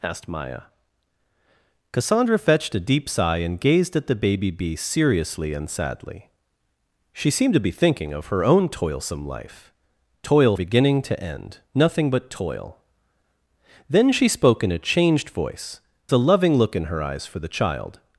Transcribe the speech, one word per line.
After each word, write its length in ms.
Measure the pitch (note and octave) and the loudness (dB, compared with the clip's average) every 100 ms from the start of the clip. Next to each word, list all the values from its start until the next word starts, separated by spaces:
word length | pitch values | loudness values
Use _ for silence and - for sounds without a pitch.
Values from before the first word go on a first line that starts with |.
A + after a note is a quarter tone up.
asked 240 | F2+ E2 - | -8 -10 -10
Maya. 360 | D#2+ C2 A#1+ - _ _ _ _ _ _ _ _ _ _ _ _ | -8 -8 -12 -16 _ _ _ _ _ _ _ _ _ _ _ _
Cassandra 480 | - - A3 B3 A3 | -6 0 0 2 2
fetched 340 | - D#3 - | 2 2 0
a 60 | G#2 | -6
deep 300 | F#2 C#3 - | 0 -2 0
sigh 300 | - E2+ E2 | -2 0 0
and 200 | E2+ F2+ | -2 0
gazed 360 | C3+ E3 F3 | 2 2 2
at 120 | D#3 - | -4 -4
the 80 | |
baby 340 | A2 G2+ G2 G2 | -2 0 0 -4
bee 260 | E2 E2+ | -4 -6
seriously 800 | D#2+ - D#3+ D3+ F2+ D#2 - D#2 | -6 -4 0 2 0 -2 -6 -6
and 160 | D2 D2 | -6 -8
sadly. 600 | - D2 - - - _ _ _ _ _ _ _ _ _ | -6 -6 -8 -14 -16 _ _ _ _ _ _ _ _ _
She 160 | - D3+ | -4 -2
seemed 240 | - C4 | 0 2
to 60 | E3+ | 2
be 120 | G2 | 0
thinking 420 | - E3+ C#3+ D2+ | 2 0 0 -6
of 140 | D2 - | -8 -4
her 160 | G2 | 0
own 260 | F#2+ F#3 F3+ | 4 4 2
toilsome 560 | - E2 C2+ - D2+ | -2 -4 -4 -8 -8
life 420 | C#2+ A#1+ - - _ _ _ _ _ _ | -8 -10 -14 -20 _ _ _ _ _ _
toil 320 | - D3 B2+ | 2 4 4
beginning 480 | F#2+ F2+ A#2+ C#3 C#3 | 2 2 4 4 2
to 180 | - - | -2 -6
end, 380 | F2 C2+ G1+ - _ | -6 -10 -14 -18 _
nothing 340 | C3 E3 - D3 | 2 2 2 0
but 220 | B2+ - | -2 -4
toil. 460 | - F2 A1 G1+ - _ _ _ _ _ _ _ _ _ - _ | -8 -6 -6 -12 -18 _ _ _ _ _ _ _ _ _ -20 _
Then 240 | E3 C4 | 4 4
she 160 | B3 A#3+ | 4 0
spoke 340 | - C3 A#2 | 4 4 4
in 80 | G2+ | 0
a 80 | E2+ | -2
changed 500 | - F3 F3 D3+ - | -2 2 4 2 0
voice, 520 | - C2 - - - _ _ - | -6 -6 -6 -14 -16 _ _ 0
a 120 | B2+ | 2
loving 320 | C3 G3 F3+ | 4 4 4
look 200 | C#3 A2 | 4 2
in 100 | F#2+ | 0
her 180 | D#2 E2 | -4 -4
eyes 240 | C#2+ C#2 - | -4 -6 -10
for 100 | E2+ | -10
the 100 | D#2 | -10
child. 520 | - G2+ C2+ G1+ - _ | -2 -2 -2 -10 -16 _